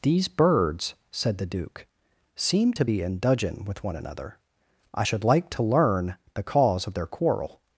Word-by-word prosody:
These 175 +7 +2
birds, 155 - +2 0.2
said 110 -4 -1
the 95 - -5
duke, 90 -3 -8 0.5
seem 225 +7 +3
to 150 -12 0
be 110 -6 0
in 90 +2 -4
dudgeon 120 -2 0
with 100 0 -9
one 95 -6 -5
another. - - -12 0.5
I - - -2
should 110 -1 -1
like 160 +9 +4
to 120 - -2
learn 95 -5 +2 0.2
the 100 - -6
cause 115 -10 +2
of - - -8
their - - -4
quarrel. - - -2
110 Hz, 180 wpm, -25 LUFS, 95-145 Hz, 0.5 s, like